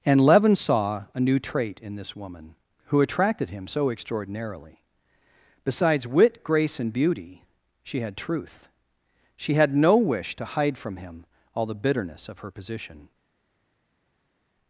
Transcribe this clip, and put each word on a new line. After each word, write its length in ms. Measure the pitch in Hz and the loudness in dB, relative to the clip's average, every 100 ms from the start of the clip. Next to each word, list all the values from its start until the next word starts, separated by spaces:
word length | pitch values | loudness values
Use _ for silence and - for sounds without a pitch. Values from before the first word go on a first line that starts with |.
And 140 | - 139 | 4 6
Levin 360 | 135 185 214 | 8 8 6
saw 480 | 202 - 120 101 104 101 | 2 2 0 0 -6 -8
a 60 | 127 | -4
new 180 | 127 131 | 0 0
trait 400 | - 147 113 95 | -2 -4 -6 -8
in 140 | 107 | -12
this 200 | 101 95 | -10 -10
woman, 400 | 104 98 85 80 - _ _ | -12 -14 -14 -18 -20 _ _
who 160 | _ 143 | _ 2
attracted 500 | 143 - 196 220 104 | 2 2 0 0 -6
him 160 | 101 95 | -6 -6
so 220 | 147 139 | -2 -2
extraordinarily. 880 | 113 - 110 98 104 113 87 78 _ _ _ _ _ _ _ _ _ | -4 -8 -8 -6 -8 -8 -10 -16 _ _ _ _ _ _ _ _ _
Besides 440 | - - 170 151 120 | -4 0 2 2 0
wit, 360 | 139 226 - | 4 4 2
grace, 360 | - 156 151 - | -2 0 0 -2
and 120 | 113 | -4
beauty, 520 | 113 160 135 85 92 _ _ _ _ | 0 0 0 -8 -20 _ _ _ _
she 180 | - 135 | -8 -6
had 160 | 110 98 | -6 -8
truth. 500 | - 165 87 - - _ _ _ _ _ _ _ | -6 -6 -6 -20 -20 _ _ _ _ _ _ _
She 160 | - | 0
had 220 | 151 147 | 4 4
no 220 | 139 156 220 | 6 6 6
wish 380 | 202 107 85 - | 4 -2 -6 -10
to 80 | |
hide 320 | 117 - 147 135 | -6 -2 -2 -2
from 200 | 113 92 | -10 -10
him 280 | 90 82 82 _ _ | -12 -16 -20 _ _
all 120 | - | -6
the 100 | 110 | -4
bitterness 520 | 104 135 131 92 76 - | -2 -2 -2 -4 -10 -14
of 120 | 101 | -12
her 120 | 101 | -14
position. 580 | 104 95 113 - 78 76 _ _ _ _ _ _ _ _ _ _ _ _ _ _ _ | -14 -12 -10 -12 -18 -20 _ _ _ _ _ _ _ _ _ _ _ _ _ _ _